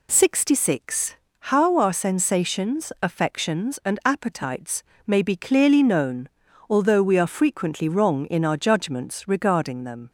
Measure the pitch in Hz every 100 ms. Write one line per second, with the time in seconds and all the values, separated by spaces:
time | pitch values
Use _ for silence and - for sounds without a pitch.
0 | - - 370 - - 277 - 131 - -
1 | - - _ _ - 269 339 349 202 175
2 | 196 185 - 185 175 - 196 294 - -
3 | 180 - 160 - - 156 233 285 196 208
4 | 254 285 240 - 131 127 - - _ _
5 | - 202 190 185 - 269 285 285 269 175
6 | 135 123 131 _ _ _ _ 208 202 202
7 | 190 185 175 - 302 - 165 151 160 180
8 | 214 139 143 170 160 151 220 214 - 127
9 | - - - 196 208 175 147 123 123 117
10 | 120